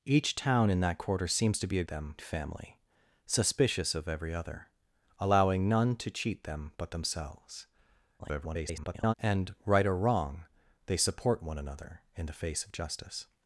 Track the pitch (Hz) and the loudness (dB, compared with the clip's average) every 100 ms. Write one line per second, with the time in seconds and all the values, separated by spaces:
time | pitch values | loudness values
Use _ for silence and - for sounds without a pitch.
0 | - 147 - - 139 123 110 92 90 85 | 4 4 4 -2 2 4 6 4 2 0
1 | - 95 90 - 113 104 92 95 85 78 | -2 -2 0 2 2 2 0 0 0 -4
2 | 76 76 - 82 73 78 - - _ _ | -8 -12 -8 -6 -6 -10 -14 -20 _ _
3 | _ _ - - 123 - 127 - 82 80 | _ _ -2 0 0 4 2 4 -2 -2
4 | 78 80 82 85 82 - - _ _ _ | -4 -4 -4 -4 -6 -10 -14 _ _ _
5 | _ _ 98 98 95 92 95 110 120 120 | _ _ 4 6 6 4 4 4 4 0
6 | - - 117 - - 76 73 - 85 85 | -4 -4 -4 -4 -6 -8 -8 -8 -6 -4
7 | 80 - 73 - - - - _ _ _ | -4 -4 -8 -10 -16 -18 -18 _ _ _
8 | _ _ - 73 76 82 78 78 78 - | _ _ -6 -6 -4 -4 -4 -6 -8 -2
9 | 113 110 110 98 95 - 107 98 98 92 | 0 0 0 0 -2 -6 4 4 4 2
10 | 110 110 71 76 - _ _ _ - 92 | 2 2 -2 -6 -16 _ _ _ -4 0
11 | - - 123 92 82 76 71 69 - 85 | 0 0 0 0 -2 -6 -6 -10 -12 -16
12 | _ - 78 - 82 78 - - 80 - | _ -8 -8 -4 -6 -4 -8 -8 -8 -8
13 | - - - _ | -10 -14 -14 _